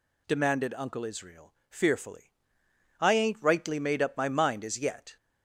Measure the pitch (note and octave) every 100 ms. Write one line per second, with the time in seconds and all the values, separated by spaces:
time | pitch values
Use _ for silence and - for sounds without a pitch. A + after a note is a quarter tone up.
0 | _ _ - D3 C#3+ C#3 B2+ A2+ C3 B2
1 | A2+ G#2+ F2+ E2 D2+ _ _ - E3+ B2
2 | G#2 F2+ _ _ _ _ _ _ _ _
3 | F3 A3 A3 A3 D3 E3+ - D3+ C#3+ C#3+
4 | C#3 - C3+ C#3 D#3 A2 A2 A#2 C3+ -
5 | - - _ _